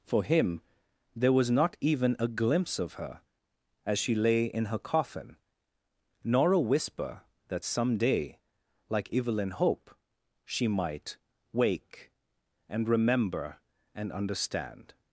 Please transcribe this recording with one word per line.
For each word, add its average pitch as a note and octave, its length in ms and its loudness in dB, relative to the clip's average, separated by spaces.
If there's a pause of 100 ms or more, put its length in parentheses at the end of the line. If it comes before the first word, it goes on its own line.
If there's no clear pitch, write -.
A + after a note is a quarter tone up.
For G#2+ 200 2
him G#2 380 2 (540)
there B2+ 180 4
was B2+ 180 4
not D3 300 2
even B2+ 380 2
a A#2 80 2
glimpse A#2 520 0
of F2 140 -4
her - 280 -10 (640)
as G#2 140 -2
she A#2 160 -2
lay A2+ 300 2
in A2+ 200 -4
her G#2 140 -4
coffin, - 580 -4 (880)
nor C3 280 2
a F#3+ 80 4
whisper A2 640 -2 (260)
that F2+ 180 -4
some A#2+ 340 -2
day, G2 420 0 (500)
like G#2+ 240 -2
Evelyn A2 380 0
Hope, A#2+ 440 -2 (480)
she - 240 -2
might F2 500 -4 (360)
"wake, A2+ 580 -2 (560)
and A2 200 -2
remember A2+ 720 0 (360)
and G#2 180 -6
understand." F2 840 -6 (200)